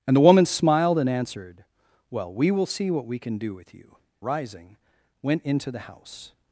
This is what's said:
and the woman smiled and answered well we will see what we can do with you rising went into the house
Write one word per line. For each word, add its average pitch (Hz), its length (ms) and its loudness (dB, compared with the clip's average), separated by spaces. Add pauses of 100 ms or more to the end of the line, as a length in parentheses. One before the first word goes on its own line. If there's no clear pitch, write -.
and 131 80 4
the 139 60 6
woman 180 240 8
smiled 165 540 0
and 131 100 0
answered 98 540 -8 (460)
well 92 240 -8
we 139 180 2
will 196 140 0
see 190 260 -6
what 147 140 -4
we 120 140 -8
can 113 180 -6
do 107 160 -8
with 90 200 -18
you - 240 -20 (260)
rising 104 520 -8 (460)
went 151 220 -2
into 143 260 -2
the 123 100 -12
house - 520 -20 (200)